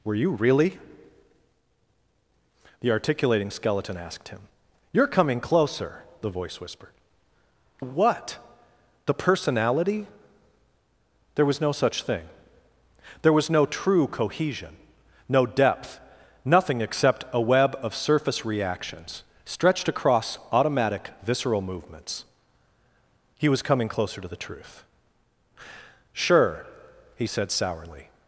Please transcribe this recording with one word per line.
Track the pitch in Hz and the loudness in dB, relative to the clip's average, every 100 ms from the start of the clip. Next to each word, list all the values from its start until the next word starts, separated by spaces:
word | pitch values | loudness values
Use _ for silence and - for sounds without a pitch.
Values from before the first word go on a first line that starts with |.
"Were | 107 | -2
you | 104 170 | 0 0
really?" | 117 120 135 175 - - - - _ _ _ _ _ _ _ _ _ _ _ _ _ _ _ - _ | 2 4 4 2 -2 -20 -20 -20 _ _ _ _ _ _ _ _ _ _ _ _ _ _ _ -20 _
the | 120 | 0
articulating | 110 - 151 131 110 101 | 0 0 0 2 2 -2
skeleton | - 113 101 - 90 | -4 -2 -2 -4 -10
asked | 85 - - | -12 -16 -16
him. | - 101 _ _ _ _ | -20 -20 _ _ _ _
"You're | 214 277 | 0 2
coming | 190 156 120 | 2 2 0
closer," | - 165 147 - 90 - - - | 2 2 2 -2 -10 -12 -20 -10
the | 107 | -8
voice | 90 87 - | -6 -8 -12
whispered. | 87 - - _ _ _ _ _ _ _ _ _ | -16 -18 -20 _ _ _ _ _ _ _ _ _
What? | 127 139 226 - - - - - _ _ _ _ | -8 0 2 0 -8 -16 -20 -20 _ _ _ _
The | - | -4
personality? | 139 - 185 - 120 113 139 180 214 202 - _ _ _ _ _ _ _ _ _ _ _ | 0 0 0 0 0 2 0 -2 -4 -10 -20 _ _ _ _ _ _ _ _ _ _ _
There | - | 0
was | 143 135 | 0 2
no | 151 | -2
such | 139 123 - | 0 0 0
thing. | - 98 80 - _ _ _ _ _ _ - - | -4 -6 -6 -20 _ _ _ _ _ _ -20 2
There | 160 | 4
was | 151 147 | 4 4
no | 160 | 2
true | 139 - 185 190 135 | 2 0 2 4 2
cohesion, | - 107 - 156 117 82 - _ _ _ _ - | 0 -4 -2 -6 -6 -12 -20 _ _ _ _ 0
no | 131 123 | 2 2
depth, | 113 135 - - - - - - _ | 4 4 2 -8 -18 -20 -20 -20 _
nothing | 127 175 185 123 | 2 2 4 -4
except | 110 - 139 - - | -4 2 2 2 -4
a | 123 | -2
web | 117 131 139 - | 4 4 4 0
of | 113 | -8
surface | - - 151 - - | -6 0 2 0 -4
reactions, | 110 107 95 90 - 80 82 - _ _ | -4 -2 -4 -6 -10 -14 -16 -18 _ _
stretched | - - 175 180 - | -18 2 2 2 -4
across | - 147 117 - - - | 0 2 2 0 -14 -2
automatic | 117 147 139 110 101 - - | 0 2 0 0 -4 -10 -10
visceral | 98 123 131 104 | -4 -2 0 -2
movements. | 95 92 - 82 - - - _ _ _ _ _ _ _ _ _ _ _ | -2 -10 -12 -18 -14 -14 -14 _ _ _ _ _ _ _ _ _ _ _
He | - | 0
was | - | 0
coming | - 131 110 | 2 0 0
closer | - 104 - | -2 -4 -6
to | 92 | -12
the | - | -12
truth. | - 71 - - _ _ _ _ _ _ _ _ - - - _ _ | -12 -14 -18 -20 _ _ _ _ _ _ _ _ -20 -20 -20 _ _
"Sure," | - - 175 107 76 - - - - _ | -6 4 6 6 -2 -16 -20 -20 -20 _
he | _ 117 | _ -4
said | - 98 | -2 -4
sourly. | - 95 82 80 76 - _ | -2 -4 -6 -12 -16 -20 _